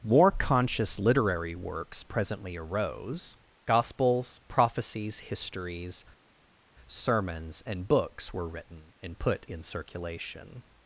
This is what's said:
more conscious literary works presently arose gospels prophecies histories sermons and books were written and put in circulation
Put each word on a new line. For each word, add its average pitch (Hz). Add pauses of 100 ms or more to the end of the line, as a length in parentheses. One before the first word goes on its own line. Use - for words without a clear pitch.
more 139
conscious 123
literary 98
works 85
presently 98
arose 87 (300)
gospels 123 (100)
prophecies 117
histories - (800)
sermons 87
and 95
books -
were 87
written 80 (100)
and 87
put -
in 80
circulation - (240)